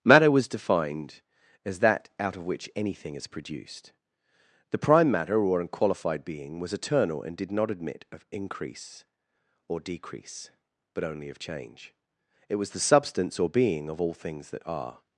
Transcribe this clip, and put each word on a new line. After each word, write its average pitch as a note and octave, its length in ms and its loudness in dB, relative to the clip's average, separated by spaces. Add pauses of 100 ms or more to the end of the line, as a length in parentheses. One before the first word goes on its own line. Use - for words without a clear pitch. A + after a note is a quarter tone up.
Matter D3+ 280 10
was C#3 160 4
defined D#2 720 -2 (420)
as F#2 160 -8
that A2 300 4 (100)
out F#2+ 160 -4
of F2+ 80 -12
which E2+ 320 -6
anything F#2+ 400 -6
is C#2 120 -12
produced. - 640 -14 (800)
The A2 60 -4
Prime D3+ 340 6
Matter, F#2+ 320 0
or F#2 160 2
unqualified F2 640 -2
being, D2+ 360 -10
was F2 120 -6
eternal F#2+ 500 -2
and E2+ 140 -10
did F#2 160 -8
not G#2+ 180 -2
admit E2+ 420 -8
of - 200 -18
increase - 720 -10 (640)
or E2+ 120 -4
decrease, - 720 -12 (420)
but F2 100 -4
only D2+ 240 -8
of C#2 120 -14
change. B1+ 540 -14 (540)
It G#2 80 -2
was G2+ 160 -2
the G2 80 -10
substance G2+ 600 2
or F2 100 2
being D#2+ 400 2
of D#2+ 100 -8
all E2+ 140 0
things D#2 380 -10
that - 140 -12
are. C2+ 340 -8 (180)